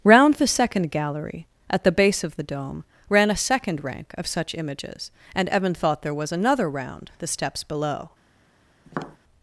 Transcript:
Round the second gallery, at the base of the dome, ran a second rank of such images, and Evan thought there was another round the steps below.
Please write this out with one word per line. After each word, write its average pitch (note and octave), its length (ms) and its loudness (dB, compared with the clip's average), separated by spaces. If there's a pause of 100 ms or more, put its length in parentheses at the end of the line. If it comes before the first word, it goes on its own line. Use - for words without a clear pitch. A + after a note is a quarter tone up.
Round B3+ 320 10
the C#4+ 120 2
second G3+ 420 0
gallery, D3+ 580 -6 (220)
at - 140 -2
the F#3+ 80 6
base G3 320 2
of E3 120 -8
the D#3 80 -8
dome, C#3+ 400 -8 (240)
ran G#3 220 4
a G3 80 0
second G#3+ 460 -2
rank C3 340 -12
of F3 80 -8
such - 300 -6
images, - 560 -10 (240)
and F#3+ 140 0
Evan F#3 260 0
thought D3+ 260 -2
there D3+ 120 -6
was D3 180 -6
another A3 360 0
round C3+ 520 -10
the E3+ 80 -8
steps - 360 -6
below. D3+ 460 -6 (1300)